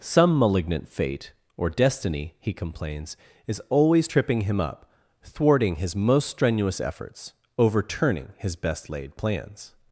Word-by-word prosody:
Some 165 -2 +5
malignant 90 - +1
fate, 70 +1 -5 0.3
or 85 - -1
destiny, 90 - 0
he - - -5
complains, 80 -2 -9 0.3
is 110 -2 -5
always 160 +4 +5
tripping 140 -8 +1
him 100 -1 -1
up, 80 -7 -7 0.4
thwarting 140 - +3
his 90 +1 -4
most 125 +8 +3
strenuous 110 -7 +1
efforts, - - -9 0.3
overturning 110 -3 +1
his 95 - -5
best 85 - -5
laid 70 -2 -9
plans. 105 -1 -6
105 Hz, 135 wpm, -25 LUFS, 85-135 Hz, 0.4 s, Some